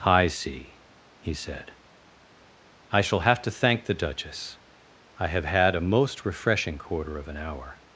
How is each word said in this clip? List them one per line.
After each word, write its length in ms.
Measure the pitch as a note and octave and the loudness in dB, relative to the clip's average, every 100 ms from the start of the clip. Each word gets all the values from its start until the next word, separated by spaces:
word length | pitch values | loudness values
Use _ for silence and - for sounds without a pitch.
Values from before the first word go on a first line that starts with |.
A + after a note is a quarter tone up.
"I 240 | G2 F2+ F2 | 6 6 4
see," 520 | - - C2 - - - - _ _ | 0 -8 -10 -16 -20 -20 -20 _ _
he 140 | - | -8
said. 400 | D#2 - - - - - - - _ _ _ - _ - _ - | -8 -8 -12 -14 -20 -20 -20 -20 _ _ _ -20 _ -20 _ 0
"I 100 | G2+ | 2
shall 180 | G2+ G2 | 4 2
have 220 | A2+ B2 | 4 2
to 80 | A#2 | 0
thank 340 | - B2+ A#2 | 0 2 2
the 80 | - | -2
Duchess. 640 | F#2 D#2+ C#2+ D#2 - - - - - _ - _ - | -2 -2 -6 -10 -12 -14 -16 -20 -20 _ -20 _ -6
I 80 | F2 | -2
have 180 | F2 | -2
had 300 | D#2 F#2+ F#2 | 2 4 4
a 60 | F2 | 4
most 440 | F2+ A2+ C#3 - | 2 2 2 -2
refreshing 520 | G#2 F2+ - G#2 - D2 | -6 -2 0 0 -2 -8
quarter 400 | - E2+ D2+ D2 | -6 -6 -6 -8
of 100 | D2 | -10
an 100 | D2+ | -10
hour." 440 | D#2 D2 C#2 - - | -8 -8 -12 -18 -20